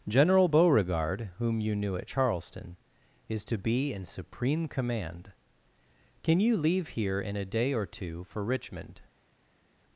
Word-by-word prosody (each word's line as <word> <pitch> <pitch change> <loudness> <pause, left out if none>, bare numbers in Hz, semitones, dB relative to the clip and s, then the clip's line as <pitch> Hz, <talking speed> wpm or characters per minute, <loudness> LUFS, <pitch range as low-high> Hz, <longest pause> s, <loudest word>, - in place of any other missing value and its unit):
General 175 - +6
Beauregard, 110 - +3
whom 115 -1 0
you 110 -1 -1
knew 100 -2 -2
at - - -8
Charleston, 100 -8 -2 0.5
is 110 -2 -3
to 115 +1 -2
be 125 +7 0
in 95 -1 -8
supreme 150 - -3
command. 100 - -4 0.9
Can 165 +2 +3
you 230 +3 +4
leave 170 0 +1
here 100 -3 -1
in 100 0 -5
a 100 -1 -3
day 115 +8 0
or 110 -6 -1
two 90 -5 -7
for 105 - -5
Richmond?" 130 +5 -5
115 Hz, 145 wpm, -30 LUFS, 100-140 Hz, 0.9 s, General